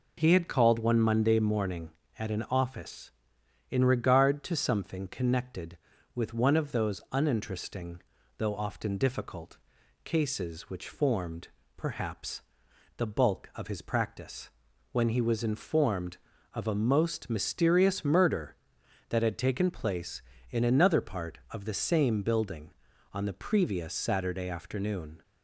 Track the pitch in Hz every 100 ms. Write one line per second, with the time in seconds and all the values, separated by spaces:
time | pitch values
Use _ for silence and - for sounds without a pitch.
0 | _ - 156 180 170 - 117 113 113 113
1 | 110 110 110 113 107 107 95 85 82 _
2 | _ - 110 107 - 131 127 - 85 -
3 | - _ _ _ _ _ _ 131 127 123
4 | 127 131 135 143 - 165 - 107 92 95
5 | 95 - 123 127 123 - 82 87 _ _
6 | _ - 113 113 127 156 143 120 107 98
7 | - 135 151 113 - 95 - 98 87 85
8 | _ _ _ _ 110 101 104 - 107 98
9 | 131 127 117 85 82 - _ _ _ _
10 | - 160 147 - 87 82 - 92 - -
11 | 139 107 85 85 - _ _ - 143 -
12 | 87 82 - - _ _ _ _ _ -
13 | 110 110 120 95 - - 101 98 - 120
14 | 107 - 80 - - _ _ _ _ 123
15 | 117 120 117 110 113 107 - 160 135 95
16 | 90 - _ _ _ - 107 104 113 139
17 | 165 - - 113 - - 165 175 190 190
18 | 143 165 175 92 76 _ _ _ _ _
19 | _ 117 113 98 131 127 180 - 113 90
20 | 85 - - - - 120 120 131 180 160
21 | - 92 82 - - 104 98 101 - 165
22 | 135 110 104 113 101 78 78 _ _ _
23 | _ 98 101 - - 208 151 92 80 -
24 | - 98 90 90 92 85 - 104 104 98
25 | 78 78 _ _